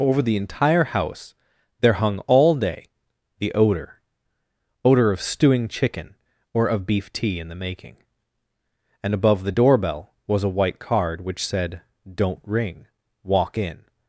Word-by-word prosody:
Over 135 +1 +3
the 115 -3 +1
entire 145 - +2
house - - -4 0.5
there 115 -4 +4
hung 105 -2 0
all 145 +6 +6
day 130 - -4 0.5
the 105 0 -4
odor 105 -5 +1 0.8
odor 125 -4 +6
of 95 - -4
stewing 130 -6 +2
chicken 100 - -4 0.4
or 115 0 +3
of 105 -5 -2
beef 100 -2 -2
tea 100 -7 -3
in 80 0 -11
the 90 +3 -11
making, 90 0 -10 1.1
and 100 +1 -2
above 105 -1 +3
the 100 - -2
doorbell 120 - +2
was 105 -1 0
a 100 -2 -2
white 95 -3 0
card 90 -7 -1
which 95 0 -5
said: 90 -3 -4 0.3
"Don't 95 -2 -1
ring. 105 -5 -4 0.4
Walk 95 +2 0
in." 90 -8 -5
105 Hz, 150 wpm, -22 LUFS, 95-115 Hz, 1.1 s, all